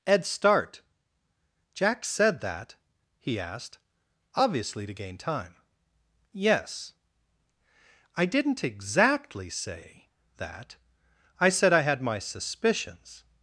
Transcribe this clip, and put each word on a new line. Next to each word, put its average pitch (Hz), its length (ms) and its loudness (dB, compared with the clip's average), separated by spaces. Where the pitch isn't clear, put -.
Ed 185 180 4
start. - 560 2
"Jack 208 300 0
said 202 380 2
that?" 90 340 -8
he 117 200 -4
asked, 90 380 -10
obviously 123 500 0
to 101 80 -10
gain 95 240 -10
time. 123 400 -6
"Yes." - 640 0
"I 175 100 2
didn't 269 380 0
exactly 110 880 0
say, - 600 -12
that. - 400 -10
I 185 80 6
said 185 240 4
I 165 80 8
had 143 200 0
my 113 180 -2
suspicions. - 1040 -4